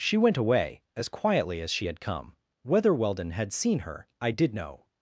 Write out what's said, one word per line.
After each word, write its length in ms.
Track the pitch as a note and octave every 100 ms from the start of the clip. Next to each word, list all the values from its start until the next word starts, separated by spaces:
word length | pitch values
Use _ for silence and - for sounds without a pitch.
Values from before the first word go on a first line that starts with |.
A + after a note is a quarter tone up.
She 140 | - G#3+
went 180 | A#3
away, 460 | C#3 A2 B2 D2+ A#1 _
as 140 | - -
quietly 520 | - G#3+ F#3 F2 E2+
as 100 | E2
she 140 | -
had 160 | F2 D#2+
come. 380 | - E2 A#1 _ _ _
Whether 300 | B2 G3 G#3+
Weldon 380 | C#3+ G#2+ F#2+ E2+
had 200 | F2 G#2
seen 280 | - A#3+ E3+
her 280 | D#2+ D2 - _
I 100 | A#2+
did 240 | G#2+ D#3
know. 300 | G#2+ D#2 C2 _ _